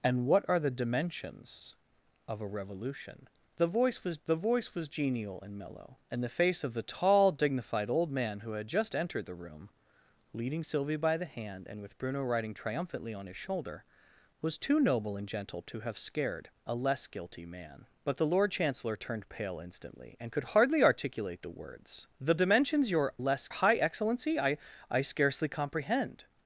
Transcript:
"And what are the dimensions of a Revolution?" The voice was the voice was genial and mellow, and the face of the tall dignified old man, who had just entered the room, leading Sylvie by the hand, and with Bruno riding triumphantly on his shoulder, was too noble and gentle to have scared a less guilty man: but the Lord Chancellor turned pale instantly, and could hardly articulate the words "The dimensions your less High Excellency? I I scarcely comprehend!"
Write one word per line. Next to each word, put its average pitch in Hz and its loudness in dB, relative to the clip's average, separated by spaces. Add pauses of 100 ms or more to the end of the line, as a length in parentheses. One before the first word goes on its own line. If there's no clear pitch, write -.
"And 127 4
what 170 6
are 180 2
the 147 0
dimensions 120 -4 (520)
of 110 -4
a 107 -4
Revolution?" 101 -8 (300)
The 170 6
voice 233 2
was 170 -2
the 165 4
voice 226 0
was 160 -4
genial 120 -2
and 101 -10
mellow, - -12 (120)
and 123 -2
the 117 -2
face 175 2
of 123 -4
the 117 -2
tall 196 6
dignified 123 0
old 156 2
man, 113 0
who 113 -6
had 107 -4
just 208 0
entered 151 -2
the 92 -8
room, 85 -12 (600)
leading 135 -2
Sylvie 151 0
by 160 2
the 175 -4
hand, 104 -8
and 104 -8
with 101 -12
Bruno 131 -2
riding 117 0
triumphantly 113 -4
on 98 -8
his 90 -10
shoulder, 151 -6 (580)
was 160 -2
too 302 4
noble 113 4
and 101 -6
gentle 101 -6
to - -10
have 113 -6
scared 101 -4 (160)
a 120 -2
less 131 0
guilty 85 -10
man: 85 -14 (180)
but 139 0
the 156 4
Lord 190 4
Chancellor 127 0
turned - -6
pale 95 -4
instantly, 71 -12
and 117 -8
could 131 -2
hardly 262 4
articulate 104 2
the 85 -8
words - -12 (120)
"The 147 4
dimensions 226 4
your 151 2
less 135 0
High 208 4
Excellency? 226 0
I 143 2 (320)
I 127 4
scarcely 139 2
comprehend!" 151 -2 (180)